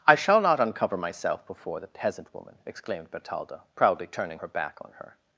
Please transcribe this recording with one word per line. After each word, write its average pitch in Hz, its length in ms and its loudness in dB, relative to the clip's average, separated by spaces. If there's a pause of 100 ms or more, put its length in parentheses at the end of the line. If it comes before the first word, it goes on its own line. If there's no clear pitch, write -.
"I 151 80 10
shall 202 260 4
not 165 180 4
uncover 110 380 0
myself 85 480 -4
before 87 340 -10
the 82 80 -12
peasant - 460 -6
woman!" - 220 -18 (100)
exclaimed 90 460 -10
Bertalda, 76 500 -10 (140)
proudly 92 320 2
turning 82 320 -8
her - 100 -12
back 78 340 -6
on - 120 -18
her. - 220 -20 (220)